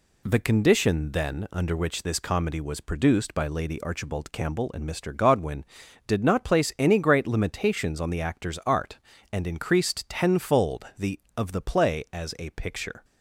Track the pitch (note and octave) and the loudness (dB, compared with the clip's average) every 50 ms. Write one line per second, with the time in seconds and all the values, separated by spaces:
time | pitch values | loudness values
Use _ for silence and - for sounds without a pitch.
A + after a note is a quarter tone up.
0 | _ _ _ _ _ G2+ G#2+ A2+ - - A2+ A2 G#2 D#3+ G#3+ - - G#2 F2 D#2 | _ _ _ _ _ 0 0 0 2 4 2 4 6 6 4 6 4 2 2 2
1 | D2+ D2 C#2 E2 D#2 C#2+ C#2 D2 G#2 - - F2+ F2+ D#2+ E2+ D#2+ E2+ E2 - - | 0 0 -2 -2 -2 -2 -4 -6 -8 -4 -2 -2 0 0 0 0 0 -2 -4 -4
2 | - F2+ D#2 - - - F#2 F2 E2+ D#2+ D2+ D#2+ D2 C#2+ D2 - _ - - D2+ | -4 -4 -4 -4 -2 0 0 0 0 0 -2 -4 -4 -4 -8 -8 _ -8 -2 2
3 | B2+ C#3+ B2 G2+ - - - - D#2 D2 D2+ D#2+ D#2+ D#2 D#2+ - - E2+ F2+ - | 4 4 4 4 0 -2 -4 -2 -2 -2 -2 -4 -4 -4 -4 -6 -6 -6 -6 -6
4 | - D2 D2+ D2+ D2+ - - - D#2+ D#2 D#2 A2+ B2 - - D2 D2+ D#2 D#2+ - | -6 -6 -6 -8 -8 -8 -8 -6 -4 -4 -2 -4 -4 -6 -6 -6 -6 -6 -8 -8
5 | - D#2 C#2+ - G#2+ B2+ C3+ G#2 E2 D2+ D2 C#2 C2 _ - - - - - _ | -10 -10 -4 2 4 4 4 4 0 -6 -6 -8 -10 _ -20 -20 -20 -20 -20 _
6 | _ - A2 G2 G#2+ C#3+ G#3 B3+ _ - F#3 E3 D3 - - - C3 D#3 G#3+ G#3+ | _ -2 0 2 4 2 2 2 _ 2 2 2 2 0 -2 0 4 4 4 4
7 | D#3+ D#3 D3 C#3 B2+ A#2 A#2 A2 G#2 F#2 - - - G#3 G#3 - - E2+ D#2 D2+ | 6 4 4 4 2 0 0 2 0 0 0 0 0 0 0 0 -4 -4 -2 -2
8 | E2+ E2+ E2+ E2+ D#2+ E2 - _ - F2 D#2 E2+ - B2+ C3+ F2+ - _ - _ | -4 -2 -2 -2 -4 -4 -6 _ -6 -6 -6 -4 0 0 0 0 -2 _ -16 _
9 | _ _ - - _ _ - G2 F2 F2 E2+ D#2+ - - F3 F3+ F3 - - - | _ _ -20 -20 _ _ -4 -4 -2 -2 -4 -6 0 2 2 2 2 0 -4 -6
10 | - _ - - F3 F3+ F#3 F3+ - - D3 B2+ G2 D2+ C2 - - - _ - | -8 _ -4 0 2 4 4 2 2 4 4 4 4 2 -2 -8 -10 -18 _ -4
11 | G2 G2 F#2+ _ _ _ _ - A2 F2+ F#2 F#2 - - - F#3+ E3+ A2 D#2+ D#2 | -4 -4 -4 _ _ _ _ -4 -4 -2 -4 -4 -4 0 2 2 2 2 2 -2
12 | - _ - E2+ E2 D#2 - - E2+ D#2 _ - - F2+ - - - - - - | -6 _ -8 -8 -8 -8 -8 -8 -10 -10 _ -8 -8 -8 -6 -6 -8 -8 -10 -14
13 | _ _ _ _ | _ _ _ _